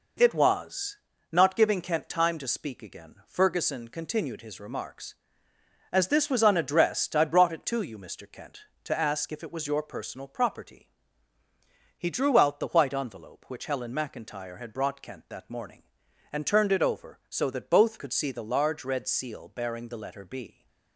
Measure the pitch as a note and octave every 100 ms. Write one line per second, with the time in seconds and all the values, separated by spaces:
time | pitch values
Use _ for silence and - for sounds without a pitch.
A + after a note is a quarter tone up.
0 | _ - A#3 D#3+ C3+ G2 E2 - - -
1 | _ _ _ E3+ F#3 - G#3 G3 F3 E3
2 | - E3+ E3 E3 C3+ - D3 B2 G#2 F2+
3 | D#2+ F2 _ - F#3 E3+ - C3 A#2 E3
4 | E3 A3+ D3+ G#2+ A2+ - G#2 C3 E2 -
5 | - - _ _ _ _ _ _ _ F#3+
6 | F3+ D4+ - B3 G#3+ F#3 C3+ D#3 A2+ G2
7 | - D#3 D#3 E3+ F3 E3 - A#3+ D#3 G#2+
8 | F#2 - G2+ - D#2+ - - _ - D3
9 | D3+ D3 - D3+ D3+ D#3+ C#3+ D3 D3+ B2
10 | G#2 C3 C#3 - A#3+ - G2 - _ _
11 | _ _ _ _ _ _ _ _ _ _
12 | F3+ - C#4 A#3+ D3 - E3+ E3+ C#3 C3+
13 | B2+ F#2 D2+ D#2+ _ B2+ - C#3 A#2+ C#3
14 | D3+ B2 A2 G2+ F#2 F#2 A#2+ C3 C#3 -
15 | - F2+ _ G2+ _ A#2+ F#2+ - _ _
16 | _ _ _ D3 D3+ G#3 G#3 F#3+ D3 G#2
17 | D#2+ - _ - C#3+ B2 - F3+ A3 -
18 | C3 - D3 A#2+ A2 B2+ D3+ D#3 C3 C3
19 | - - B2+ F#2+ E2+ - A#2+ A#2 A#2 A2+
20 | G2+ G2+ F#2+ C3 A2 _ _ _ _